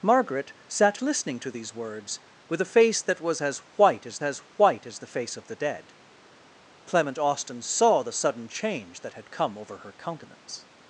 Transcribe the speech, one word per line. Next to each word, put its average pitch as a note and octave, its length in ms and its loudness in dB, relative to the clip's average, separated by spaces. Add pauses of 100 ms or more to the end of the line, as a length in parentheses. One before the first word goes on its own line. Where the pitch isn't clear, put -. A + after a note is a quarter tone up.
Margaret F#3+ 520 2 (140)
sat G3+ 340 2
listening E3 400 -4
to C3+ 100 -8
these A2 220 -12
words G#2+ 460 -10 (300)
with D#3+ 100 -2
a F#3 60 0
face A3+ 360 6
that F#3 200 -2
was D#3+ 180 -2
as C#3+ 200 -2 (160)
white E3+ 300 6
as A#2 140 -12
as C#3+ 200 -4 (160)
white E3+ 300 4
as A#2 140 -14
the - 80 -14
face A#2+ 300 -6
of A2 100 -16
the - 80 -10
dead. C3+ 400 -6 (920)
Clement D3+ 320 0
Austin C#3+ 440 -2
saw G3+ 400 4
the A2+ 100 -8
sudden A#2 360 -2
change B2+ 540 -8
that A#2+ 100 -10
had - 180 -18
come A#2 280 -4
over G#2 200 -14
her G2+ 140 -18
countenance. - 720 -14 (240)